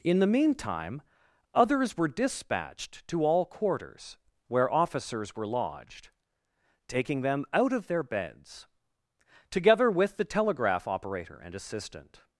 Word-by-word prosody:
In 175 +2 +4
the 190 0 +5
meantime 150 - +1 0.5
others 260 -1 +4
were 165 -1 +1
dispatched 250 - -4
to 170 -2 -2
all 165 +4 +4
quarters 200 +3 -5 0.3
where 125 +2 +2
officers 140 - -1
were 110 -1 -6
lodged, 85 - -6 0.8
taking 130 +2 -2
them 140 +1 0
out 255 +5 +3
of 240 -7 -2
their 170 -2 -1
beds, 130 - -8 0.8
together 225 +6 +6
with 195 0 +1
the 210 - 0
telegraph 205 - 0
operator 95 -2 -6
and 90 +2 -16
assistant. 100 - -11
165 Hz, 125 wpm, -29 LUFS, -, 0.8 s, together